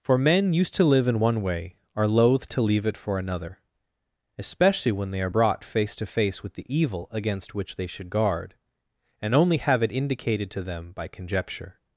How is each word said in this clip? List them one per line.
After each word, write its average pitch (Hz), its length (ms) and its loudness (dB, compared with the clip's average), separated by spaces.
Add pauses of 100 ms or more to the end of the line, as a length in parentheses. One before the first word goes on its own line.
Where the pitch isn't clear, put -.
For 131 140 4
men 175 340 4
used 170 240 2
to 190 80 4
live 135 240 6
in 117 140 2
one 113 220 2
way 90 340 -4 (180)
are 107 140 2
loath 117 420 4
to 127 120 -2
leave 104 240 2
it 107 100 0
for 98 240 -4
another, 92 400 -6 (800)
especially - 560 0
when 98 180 -4
they 98 100 -2
are 92 80 -2
brought 107 360 2
face - 320 -2
to 110 100 -6
face 104 380 -2
with 98 100 -10
the - 180 -12
evil 120 380 -2
against 104 460 -6
which 98 200 -6
they 92 120 -4
should 92 240 -12
guard, 92 420 0 (680)
and 107 140 -2
only 165 240 4
have 127 240 2
it 110 100 0
indicated 120 600 -2
to 95 100 -6
them 87 300 -8
by 82 160 -8
conjecture. 90 720 -6 (160)